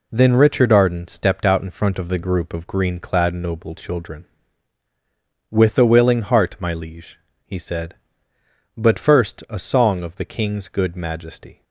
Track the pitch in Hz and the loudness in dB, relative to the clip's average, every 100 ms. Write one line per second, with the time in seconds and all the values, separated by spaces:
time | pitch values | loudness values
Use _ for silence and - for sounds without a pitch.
0 | _ 113 127 123 147 - 120 104 95 85 | _ 2 4 6 4 4 4 6 4 0
1 | 87 - 98 - 101 95 92 - 101 92 | -10 -2 -2 0 0 0 -2 -4 -4 -2
2 | 87 90 90 90 85 85 82 98 92 87 | -4 -4 -2 -2 -2 -8 -6 -2 -2 -4
3 | - 90 87 87 87 82 92 82 - 87 | -2 0 0 -2 -6 -8 -10 -12 -8 -8
4 | 87 76 - _ _ _ _ _ _ _ | -8 -14 -16 _ _ _ _ _ _ _
5 | _ _ _ _ _ 110 110 - 120 117 | _ _ _ _ _ 2 2 4 4 6
6 | 120 120 104 117 92 - 87 82 82 82 | 4 0 0 0 0 -4 -6 -6 -10 -14
7 | - - _ _ _ 92 - 85 85 - | -20 -20 _ _ _ -12 -6 -6 -8 -14
8 | _ _ _ _ _ _ _ - 113 107 | _ _ _ _ _ _ _ 0 0 2
9 | - 147 110 - - 110 - 131 117 90 | 2 2 2 -8 -12 -10 -2 2 2 0
10 | 87 - 95 - 107 104 - - 92 87 | -6 -8 -10 -4 -4 -4 -6 -2 -2 -4
11 | 82 80 80 - 64 - _ | -8 -8 -10 -16 -20 -20 _